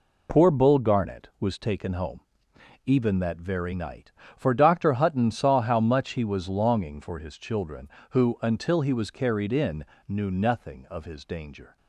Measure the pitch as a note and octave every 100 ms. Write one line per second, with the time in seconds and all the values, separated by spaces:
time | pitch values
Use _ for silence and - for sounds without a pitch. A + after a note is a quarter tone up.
0 | _ _ - D3 F3+ C3+ C3+ C#3+ A2 G2+
1 | F2+ - - _ G2+ - - F#2+ F#2+ F2+
2 | F2+ - _ _ _ _ - - - C3+
3 | A2+ F#2+ F2 E2 F2 F#2 F2 F2+ D#2 A#1+
4 | _ _ - - C3+ A#2+ D3+ E3+ E3 B2
5 | E3 C3+ A#2 - C#3 C3+ A2+ A#2 A2+ C3
6 | - - A2 G2 F2+ F#2+ A2+ A#2 D#2 D2
7 | - E2 D2+ - - A2 E2 C2+ C2+ -
8 | - B2+ B2 A2+ A#2 A2 - E3+ C#3 B2
9 | G#2 - B2+ G#2+ G#2 C3 B2 D#2 - _
10 | - G2+ G2+ F#2 A2 A#2+ - C2+ C2 F2
11 | E2 D2+ - E2+ D2+ C2+ - _